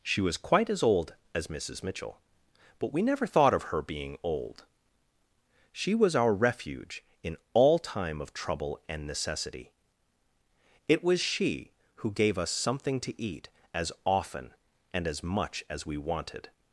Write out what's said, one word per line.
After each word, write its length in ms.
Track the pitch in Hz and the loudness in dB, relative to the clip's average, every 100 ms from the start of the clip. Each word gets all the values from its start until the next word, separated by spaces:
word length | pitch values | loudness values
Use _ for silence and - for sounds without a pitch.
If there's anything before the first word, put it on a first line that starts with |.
She 180 | - - | -2 0
was 160 | 92 82 | 0 -2
quite 320 | - 175 226 | 2 4 4
as 140 | 196 | 2
old 300 | 127 92 78 - _ | 4 4 0 -12 _
as 160 | 85 - | -8 -6
Missus 340 | 76 - - | -8 -10 -8
Mitchell, 360 | 95 - 53 - _ _ _ _ _ _ | -8 -8 -12 -14 _ _ _ _ _ _
but 140 | 113 | -4
we 80 | 156 | 0
never 260 | 233 277 | 0 0
thought 280 | 226 165 135 | 2 6 6
of 120 | 92 | 6
her 160 | - 80 | 0 -4
being 360 | 73 73 69 71 | -2 -6 -6 -6
old. 420 | 85 76 58 - - _ _ _ _ _ _ _ _ _ _ | -2 -2 -4 -12 -20 _ _ _ _ _ _ _ _ _ _
She 240 | - - | -6 -2
was 200 | 226 202 | 4 4
our 180 | 143 117 | 6 4
refuge 720 | 98 120 - 76 65 - - _ _ | 6 4 2 -10 -12 -12 -16 _ _
in 140 | 87 78 _ | -8 -8 _
all 260 | 113 135 165 | 6 8 6
time 420 | - 107 87 76 | 0 -4 -4 -4
of 120 | 71 | -8
trouble 460 | - - 76 73 71 - | -8 -4 -4 -4 -8 -8
and 180 | 78 73 | -8 -6
necessity. 680 | 76 - 78 - - - _ _ _ _ _ _ _ _ _ _ _ - | -6 -6 -6 -8 -10 -16 _ _ _ _ _ _ _ _ _ _ _ 2
It 160 | 160 | 2
was 180 | 175 180 | 4 2
she 520 | - - 196 69 - _ _ - | 0 0 -2 -2 -10 _ _ -8
who 140 | 113 | -6
gave 280 | 101 107 92 | 2 2 2
us 120 | 85 | -2
something 500 | - - 135 - 131 | -2 -2 -2 -2 -4
to 200 | - - | -6 -6
eat 280 | 113 76 - _ _ | -8 -8 -14 _ _
as 180 | 85 82 - | -6 -6 -4
often 480 | 98 95 87 71 64 _ _ _ _ | 0 0 0 -10 -12 _ _ _ _
and 140 | 90 82 | -4 -2
as 160 | 73 | -4
much 420 | 87 101 80 - - | -4 -2 -2 -6 -8
as 180 | 73 78 | -8 -6
we 100 | 73 | -6
wanted. 520 | 71 82 73 - - _ _ | -4 -4 -6 -14 -16 _ _